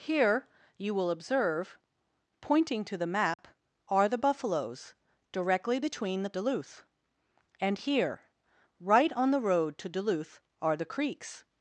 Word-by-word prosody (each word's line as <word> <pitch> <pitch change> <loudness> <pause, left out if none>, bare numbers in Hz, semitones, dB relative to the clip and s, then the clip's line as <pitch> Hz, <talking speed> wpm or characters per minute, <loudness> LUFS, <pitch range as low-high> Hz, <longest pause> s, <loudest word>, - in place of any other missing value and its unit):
Here, 260 -6 +3 0.3
you 205 +2 -3
will 180 -3 +1
observe 170 -1 -1 0.6
(pointing 295 -7 +2
to 195 -1 -6
the 170 0 -3
map), 200 -5 +1 0.4
are 195 +1 +5
the 245 - 0
buffaloes, 280 +3 -1 0.4
directly 185 +7 +1
between 205 -10 -3
the 200 - -4
Duluth; 205 +9 -3 0.7
and 195 +1 0
here, 280 0 0 0.6
right 225 - +6
on 260 +2 +3
the 280 -1 +3
road 165 -7 +1
to 190 - -8
Duluth, 170 -5 -3 0.2
are 160 -1 +2
the 165 +1 -5
Creeks. 285 0 -5
200 Hz, 135 wpm, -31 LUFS, 185-260 Hz, 0.7 s, right